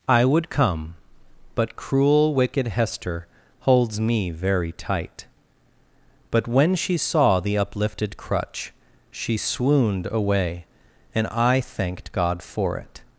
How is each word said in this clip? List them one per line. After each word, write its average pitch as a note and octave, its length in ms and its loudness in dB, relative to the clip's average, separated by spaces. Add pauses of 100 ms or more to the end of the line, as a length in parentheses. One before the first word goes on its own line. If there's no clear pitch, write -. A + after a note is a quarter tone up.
I B2 180 4
would D3+ 240 0
come, E2 460 -2 (580)
but A2+ 220 -2
cruel, D3 580 2
wicked B2+ 360 0
Hester F2+ 580 -4 (320)
holds B2 400 2
me A2 320 0
very F2+ 400 0
tight.' - 560 -6 (1040)
But A2+ 160 0
when C#3+ 280 2
she F3+ 220 -2
saw A#2+ 420 2
the G2+ 180 0
uplifted G#2 580 -2
crutch, - 580 -6 (380)
she - 240 -4
swooned A2 760 0
away, G2 540 0 (460)
and A2 140 0
I A#2+ 340 0
thanked F2+ 520 -6
God F2 300 0
for F#2 360 -4
it. - 240 -14 (160)